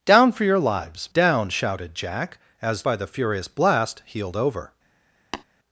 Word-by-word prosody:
"Down 235 Hz, +6 st, +9 dB
for 215 Hz, -, -3 dB
your 195 Hz, -1 st, +4 dB
lives, 95 Hz, -, -3 dB
down!" 165 Hz, -, +4 dB
shouted 90 Hz, -3 st, -3 dB
Jack, -, -, -6 dB, 0.2 s
as 110 Hz, -5 st, -3 dB
by -, -, 0 dB
the 100 Hz, -2 st, -6 dB
furious 105 Hz, -8 st, -3 dB
blast, 115 Hz, 0 st, +1 dB
heeled 105 Hz, -4 st, -8 dB
over. 140 Hz, +6 st, -3 dB
110 Hz, 145 wpm, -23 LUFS, -, 0.2 s, Down